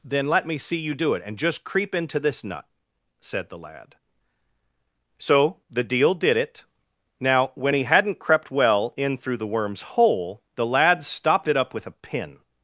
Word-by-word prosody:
then 140 0 -2
let 155 - +2
me 160 -2 -3
see 170 +5 -4
you 155 -2 -4
do 155 +2 0
it, - - -5
and 105 0 -10
just 165 +7 -2
creep 195 0 -2
into 165 -4 -2
this 145 -3 -2
nut", - - -10 0.5
said - - -7
the - - -14
lad. - - -18 1.2
So 145 +5 +3
the 125 +1 -2
Deil 130 +9 +3
did 450 - +2
it. 455 -3 -3 0.6
Now, 130 0 +3
when 140 +1 0
he 135 -2 +2
hadn't 200 +9 +3
crept 155 0 +2
well 120 -4 +2
in 140 -1 -2
through 125 -1 -5
the 110 - -6
worm's 105 -2 -4
hole, 110 - +1
the 120 - -1
lad 145 +7 +4
stopped 155 +1 0
it 150 -2 +3
up 130 - -1
with - - -8
a - - -12
pin. - - -9
140 Hz, 190 wpm, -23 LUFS, 125-165 Hz, 1.2 s, lad